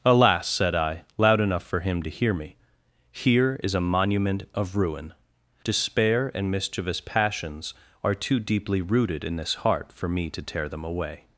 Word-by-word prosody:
"Alas!" 120 -8 +7
said 90 0 +2
I, 80 0 -1 0.2
loud 110 0 +7
enough 95 -5 +1
for 90 - -3
him 90 -2 -2
to 80 - -6
hear 110 +6 0
me, 75 -4 -8 0.6
"here 130 - +3
is 95 0 -2
a 90 -1 +1
monument 100 +1 +1
of 100 -1 -3
ruin. 80 -7 -2 0.5
Despair 120 +4 +2
and 100 +1 -2
mischievous 95 -2 -2
passions 90 -8 -2 0.3
are 100 - +2
too 115 +7 0
deeply 105 -3 -1
rooted 90 -4 0
in 85 - -4
this 80 -1 -1
heart - - -1
for 95 - -6
me 85 -2 -2
to - - -8
tear 75 - -5
them 80 +1 -9
away." 85 -2 -6
95 Hz, 175 wpm, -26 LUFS, 85-105 Hz, 0.6 s, Alas